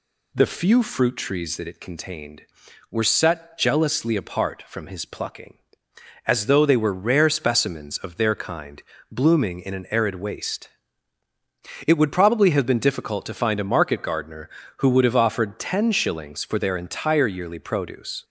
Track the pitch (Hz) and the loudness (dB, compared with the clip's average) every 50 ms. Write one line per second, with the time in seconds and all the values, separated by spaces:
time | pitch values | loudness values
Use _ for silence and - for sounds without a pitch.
0 | _ _ _ _ _ _ _ 131 135 - - - 170 185 226 254 220 - - - | _ _ _ _ _ _ _ 2 2 2 2 -2 2 4 4 4 4 0 0 0
1 | 127 123 123 - - - 98 90 85 80 - - 85 82 85 _ - - 87 82 | 0 0 0 -4 -8 -6 -4 -4 -4 -6 -6 -8 -8 -10 -10 _ -12 -12 -10 -10
2 | - 98 90 78 73 73 76 76 - _ _ _ _ - - - _ _ - 110 | -10 -10 -10 -10 -12 -14 -16 -18 -20 _ _ _ _ -20 -20 -20 _ _ -2 -2
3 | 110 - - - - 160 170 - - - - - - 120 127 151 160 147 - - | 0 0 2 2 2 2 2 0 -6 -20 -8 -2 0 2 2 2 2 0 -2 -4
4 | - 117 113 101 90 - - 120 101 78 69 - - - - 95 78 80 95 87 | -2 -2 -2 -2 -4 -4 -2 -2 -2 -2 -4 -10 -18 -14 -12 -12 -10 -10 -10 -10
5 | - _ - - 98 - _ - - - - _ _ _ _ _ _ _ _ - | -10 _ -8 -8 -8 -8 _ -14 -20 -20 -20 _ _ _ _ _ _ _ _ -20
6 | - - - - _ - 123 113 104 107 139 147 151 139 135 117 107 104 95 92 | -20 -20 -20 -8 _ -2 -2 0 2 2 4 4 6 4 4 2 2 0 -2 -2
7 | 92 113 131 143 156 156 - - - 120 123 - - 101 85 78 73 71 - - | -2 0 2 4 2 2 0 0 0 0 0 0 -2 -2 -6 -8 -10 -10 -10 -10
8 | - 90 85 - 113 110 107 - - - 87 80 73 71 73 71 _ _ - - | -10 -10 -2 0 0 0 0 -2 -6 -10 -10 -10 -10 -12 -16 -18 _ _ -20 -20
9 | - _ 113 113 135 160 170 160 117 92 87 90 - 98 98 95 92 - 110 113 | -20 _ -4 2 4 4 4 4 2 0 -4 -6 -6 -6 -6 -6 -6 -2 -2 0
10 | 110 104 95 87 95 104 92 - - - - - - - _ _ _ _ _ _ | 0 0 -2 -4 -6 -6 -6 -6 -8 -10 -10 -10 -14 -20 _ _ _ _ _ _
11 | _ _ _ _ _ _ _ _ _ _ _ _ _ - - - - - 165 147 | _ _ _ _ _ _ _ _ _ _ _ _ _ -20 -18 -4 2 2 4 4
12 | 151 143 - 185 196 214 233 214 208 185 139 139 127 123 127 113 117 139 135 - | 4 2 4 4 6 6 6 6 4 6 6 4 2 2 2 4 2 2 0 0
13 | - - 107 101 - - 107 - 120 110 107 101 98 98 113 143 175 - 123 104 | -6 -4 -4 -4 -4 -6 -4 -2 0 0 0 0 0 2 2 2 2 2 0 -4
14 | - - 82 80 76 80 80 78 76 - - - - - _ - - 131 123 131 | -2 -4 -4 -4 -6 -8 -12 -14 -14 -16 -18 -20 -20 -20 _ 0 2 4 4 4
15 | 127 120 113 127 117 113 - - 113 101 98 _ - - - 196 220 233 208 - | 4 4 4 4 2 2 2 0 -2 -2 -2 _ -8 -4 -2 0 0 2 0 0
16 | - 101 85 80 78 73 73 - - _ - 104 104 95 92 87 90 90 - - | -2 -2 -4 -4 -8 -10 -10 -12 -6 _ -2 -2 0 0 -2 -2 -6 -8 -10 -4
17 | - 156 160 156 135 110 92 90 87 85 85 80 _ - - 101 90 - 90 - | -2 0 2 2 2 0 -2 -6 -8 -8 -8 -10 _ -4 -2 -2 -2 -4 -10 -14
18 | - - - - - _ | -14 -12 -12 -12 -14 _